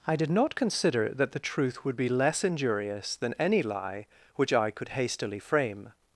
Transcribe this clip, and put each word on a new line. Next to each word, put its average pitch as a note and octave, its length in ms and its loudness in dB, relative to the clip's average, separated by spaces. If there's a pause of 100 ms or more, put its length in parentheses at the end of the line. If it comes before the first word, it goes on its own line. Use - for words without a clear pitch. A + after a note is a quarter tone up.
I D#3 80 2
did D3+ 160 0
not A#3 240 2
consider D3 540 2
that B2+ 220 0
the - 80 -6
truth - 460 -2
would C3+ 100 -2
be B2 140 0
less C3 340 2
injurious G#2+ 720 -2
than B2 240 -4
any F#3+ 220 2
lie G2+ 460 -6 (280)
which C#3 160 2
I G#2+ 200 4
could - 180 -10
hastily A2+ 500 -4
frame. G#2+ 500 -2 (260)